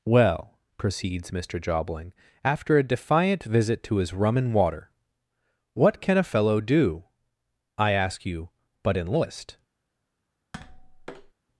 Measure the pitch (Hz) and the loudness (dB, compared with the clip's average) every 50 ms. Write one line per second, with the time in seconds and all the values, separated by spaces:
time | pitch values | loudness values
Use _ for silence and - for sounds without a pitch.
0 | _ 107 117 123 117 95 82 - - - _ _ _ _ _ - - 101 92 - | _ 4 4 6 6 4 2 -2 -8 -16 _ _ _ _ _ -4 -4 -4 -4 -2
1 | - 92 90 90 85 - 92 90 87 - - 87 82 87 82 80 80 82 82 78 | -6 -4 -6 -6 -8 -6 -8 -8 -8 -6 -8 -6 -4 -2 -2 -2 -2 -4 -8 -8
2 | 80 90 _ _ _ _ _ _ - 127 147 - - - 156 147 135 123 127 - | -10 -14 _ _ _ _ _ _ -2 -2 -2 -2 0 2 2 2 4 2 -2 -4
3 | - - 151 160 180 190 196 170 - 113 110 117 110 107 117 - - - 110 98 | 0 0 2 2 4 2 -2 -2 -4 0 2 2 2 2 -2 -4 -2 -2 0 0
4 | 92 80 92 92 104 107 117 131 127 123 113 104 92 82 80 76 - _ _ _ | 0 -2 0 0 0 2 2 0 0 2 2 2 2 2 0 -6 -14 _ _ _
5 | _ _ _ _ _ _ _ _ _ _ _ _ _ _ _ 110 143 202 214 - | _ _ _ _ _ _ _ _ _ _ _ _ _ _ _ 2 2 2 2 0
6 | - - 190 190 180 - - 110 104 110 107 107 107 107 139 165 143 92 78 85 | -2 2 2 2 0 2 0 2 2 2 2 0 0 2 2 2 2 2 -2 -6
7 | - _ _ _ _ _ _ _ _ _ _ _ _ _ _ - 104 104 101 98 | -14 _ _ _ _ _ _ _ _ _ _ _ _ _ _ -2 0 2 2 0
8 | 95 92 - - - 95 87 80 80 - _ _ _ _ _ _ _ - 92 92 | 0 -2 -4 -8 -8 -8 -8 -8 -10 -14 _ _ _ _ _ _ _ -2 -2 0
9 | 85 87 110 165 139 - - - - - - _ _ _ _ _ _ _ _ _ | -2 -2 -2 -2 -2 -4 -6 -18 -20 -20 -20 _ _ _ _ _ _ _ _ _
10 | _ _ _ _ _ _ _ _ _ _ - - - - - - - - - - | _ _ _ _ _ _ _ _ _ _ -18 -18 -18 -18 -20 -20 -20 -20 -20 -20
11 | - - - - - _ _ _ _ _ _ | -20 -20 -20 -20 -20 _ _ _ _ _ _